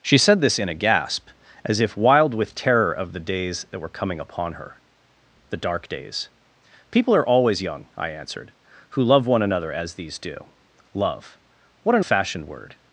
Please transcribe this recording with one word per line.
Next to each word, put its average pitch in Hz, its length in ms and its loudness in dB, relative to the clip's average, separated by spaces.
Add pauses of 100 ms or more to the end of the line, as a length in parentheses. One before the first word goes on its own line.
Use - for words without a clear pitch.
She - 160 4
said 208 240 6
this 135 180 2
in 98 100 -2
a 82 40 -6
gasp, 90 560 0 (340)
as 110 160 -2
if 113 160 0
wild 131 380 4
with 110 220 -4
terror 117 360 2
of 92 220 -8
the 95 60 -8
days 90 520 -6
that 95 80 -10
were 78 100 -10
coming 92 300 -6
upon 85 340 -8
her - 280 -18 (720)
the 98 60 -6
dark 87 300 -4
days. - 420 -10 (640)
"People 240 220 2
are 165 120 4
always 123 360 4
young," 76 340 -8
I 82 140 -6
answered, - 440 -14 (380)
"who 135 120 0
love 123 240 4
one 120 140 4
another 90 300 0
as 82 240 -8
these 80 220 -12
do." - 280 -12 (480)
"Love! 92 440 -4 (460)
what 240 120 2
an 202 100 2
fashioned 95 440 0
word. 67 300 -16 (160)